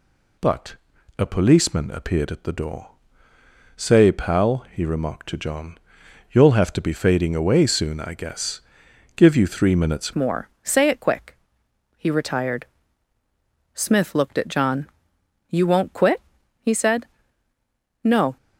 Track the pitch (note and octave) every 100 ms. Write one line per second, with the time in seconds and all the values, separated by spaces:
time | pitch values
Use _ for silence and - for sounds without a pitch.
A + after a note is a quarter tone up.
0 | _ _ _ _ C#3+ D2 - - _ _
1 | - - G2 - G2 E3 - E2 D#2 -
2 | - E2 D2 D#2+ - D#2+ D#2 D#2+ - _
3 | _ _ _ _ _ _ _ - - A2+
4 | G#2 - - F2 G#2+ B2+ - - D#2+ D#2+
5 | D#2 - - D#2+ D#2+ D#2 D#2+ - _ _
6 | - - _ A#2 D3+ A#2 F2+ - E2 D2+
7 | F#2+ F2+ E2+ E2 E2 D3 C#3+ - D#2 D#2
8 | D#2 E2+ E2 - - - _ _ _ _
9 | _ - E3+ D3+ F#2 - G2 F2+ E2 D2+
10 | - D3+ B2+ F2 - _ - C4+ D4 B3+
11 | - - - _ _ _ _ _ _ _
12 | E3 D3+ - C3 B2+ B2 - _ _ _
13 | _ _ _ _ _ _ _ - - G#3+
14 | F3 D3+ C#3 - - C#3+ C3+ C3+ D3 _
15 | _ _ _ _ _ E3+ F3+ F3+ F#3 -
16 | F#3 E4+ _ _ _ _ - A3 A3 A#3
17 | - _ _ _ _ _ _ _ _ _
18 | A3+ A#3 C#3 C3 _